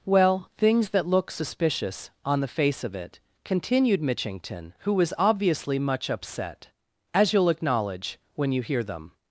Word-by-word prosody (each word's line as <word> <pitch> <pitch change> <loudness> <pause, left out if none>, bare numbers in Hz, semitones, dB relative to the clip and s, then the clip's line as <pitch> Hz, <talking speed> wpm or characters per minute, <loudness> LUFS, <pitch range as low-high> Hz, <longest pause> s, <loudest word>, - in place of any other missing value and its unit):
"Well, 190 -1 +4
things 220 0 +4
that 195 -3 +1
look 185 +1 +2
suspicious, 160 - -3 0.2
on 140 0 +1
the 140 - -1
face 140 0 0
of 110 -5 -5
it," 90 -2 -10 0.3
continued 215 +2 +2
Mitchington, 95 - -5
who 205 - -1
was 180 -4 +2
obviously 185 -8 +2
much 135 -1 -2
upset. - - -7 0.4
"As 205 +3 +5
you'll 185 -4 +5
acknowledge 115 - -2 0.2
when 140 -2 0
you 130 -1 0
hear 125 0 -2
them. 85 -6 -10
155 Hz, 155 wpm, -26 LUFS, 120-190 Hz, 0.4 s, As